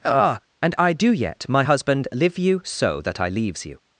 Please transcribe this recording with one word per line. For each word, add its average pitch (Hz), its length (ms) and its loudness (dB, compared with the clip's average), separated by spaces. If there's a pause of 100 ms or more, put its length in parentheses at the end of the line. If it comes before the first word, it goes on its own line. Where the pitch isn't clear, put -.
Ah, 139 360 2 (220)
and 165 160 0
I 175 160 2
do 208 180 2
yet, 120 360 -2
my 135 160 2
husband, 139 520 0
live 170 260 0
you 185 240 0
so 78 380 -2
that 90 180 -6
I 90 100 0
leaves 101 360 -4
you. 69 120 -14 (220)